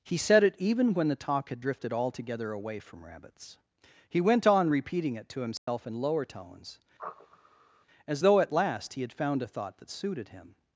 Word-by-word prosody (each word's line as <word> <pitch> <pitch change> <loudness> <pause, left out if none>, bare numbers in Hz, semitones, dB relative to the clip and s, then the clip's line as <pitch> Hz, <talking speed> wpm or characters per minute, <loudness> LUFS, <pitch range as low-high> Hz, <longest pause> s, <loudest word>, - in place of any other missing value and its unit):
He 175 - -3
said 215 +6 +7
it 200 - +5
even 230 +4 +2
when 170 -4 +1
the 145 - +1
talk 140 0 -3
had 125 -2 -9
drifted 125 -2 -5
altogether 120 -2 -4
away 105 0 -8
from 85 -5 -20
rabbits. 80 -1 -19 0.5
He 175 - 0
went 220 +2 +4
on 190 -5 +6
repeating 150 -1 -1
it 110 - -13
to 130 - -8
himself 120 +1 -6
in 115 +1 -8
lower 145 0 0
tones, 90 -6 -16 1.3
as 150 +2 -4
though 200 +1 +7
at 165 -5 +2
last 180 +3 -1
he 135 - -7
had 125 -2 -6
found 145 -4 -2
a - - -6
thought - - -9
that - - -20
suited 195 -1 -7
him. - - -21
140 Hz, 195 wpm, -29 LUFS, 120-180 Hz, 1.3 s, said